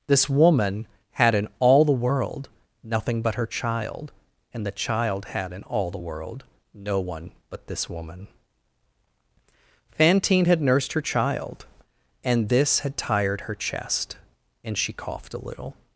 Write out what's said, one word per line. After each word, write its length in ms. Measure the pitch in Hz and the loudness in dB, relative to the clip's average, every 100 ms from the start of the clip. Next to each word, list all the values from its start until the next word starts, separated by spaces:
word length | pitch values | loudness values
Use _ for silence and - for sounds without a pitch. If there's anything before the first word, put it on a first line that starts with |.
| - | 4
This 200 | 139 - | 4 4
woman 600 | 139 170 143 101 101 - _ _ | 6 6 6 2 -2 -8 _ _
had, 240 | - 117 | 2 4
in 120 | 107 104 _ | 4 -2 _
all 260 | 123 135 | 6 6
the 60 | 151 | 6
world, 580 | 127 120 139 104 - 139 _ _ _ | 2 0 0 -2 -6 -12 _ _ _
nothing 380 | 110 113 - 117 | -4 -2 0 0
but 140 | 113 | 0
her 100 | 113 | -2
child, 680 | 113 - 120 113 110 - 151 _ _ _ _ | -4 -4 -4 -2 -4 -8 -12 _ _ _ _
and 120 | 120 | -6
the 60 | 101 | -6
child 540 | - - 113 117 98 | -4 -2 0 0 -2
had, 280 | - 107 90 | -4 -6 -6
in 100 | 92 | -8
all 280 | - 117 90 | -4 -2 -2
the 80 | 95 | -4
world, 480 | 85 78 82 131 - _ _ | -6 -6 -8 -10 -16 _ _
no 260 | 104 101 98 | -12 -2 -2
one 320 | 92 80 82 _ _ | -2 -6 -10 _ _
but 180 | 107 - | -14 -8
this 220 | 95 - | -6 -4
woman. 380 | 85 82 90 101 _ _ _ _ _ _ _ _ _ _ _ _ _ _ _ _ | -6 -10 -12 -16 _ _ _ _ _ _ _ _ _ _ _ _ _ _ _ _
Fantine 560 | - 156 190 - 185 | 2 4 6 4 2
had 160 | 175 170 | 4 4
nursed 320 | 139 135 - | 4 2 2
her 80 | 156 | -4
child, 640 | - 123 127 131 - - - _ _ _ _ _ | -2 0 0 -2 -6 -12 -18 _ _ _ _ _
and 260 | 127 120 107 | 0 0 2
this 320 | 123 147 - | 2 4 0
had 160 | 139 - | -2 -6
tired 440 | - 104 98 101 | 0 0 2 -2
her 140 | - | -6
chest, 600 | 104 - - - - - - _ _ _ _ | -6 -6 -6 -4 -6 -6 -12 _ _ _ _
and 140 | 113 107 | -8 -4
she 160 | - | -6
coughed 400 | - - - - | -6 -8 -10 -10
a 120 | - | -10
little. 320 | - - - - _ | -10 -10 -12 -14 _